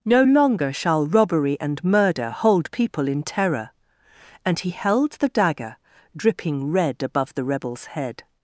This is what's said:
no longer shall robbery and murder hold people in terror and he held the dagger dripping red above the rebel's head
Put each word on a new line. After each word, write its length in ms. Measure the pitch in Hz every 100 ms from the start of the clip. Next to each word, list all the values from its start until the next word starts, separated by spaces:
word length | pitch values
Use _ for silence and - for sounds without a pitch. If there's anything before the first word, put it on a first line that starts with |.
no 200 | 214 247
longer 500 | 262 285 285 214 139
shall 340 | 139 175 156 151
robbery 520 | 214 208 165 143 143
and 240 | 147 143
murder 460 | 180 208 196 160 117
hold 420 | 107 220 190 151
people 360 | - 233 - 139
in 160 | 143
terror 480 | 147 - 190 131 110 _ _ _ _ _ - - 190
and 140 | 170
he 100 | 180
held 420 | - 202 220 294
the 140 | - 269
dagger 480 | - 180 - 113 - _ _ _ 156
dripping 560 | 220 - 170 143 139
red 320 | 185 160 127
above 300 | 131 143 131
the 100 | -
rebel's 420 | 127 139 127 120 -
head 380 | 160 131 110 _ _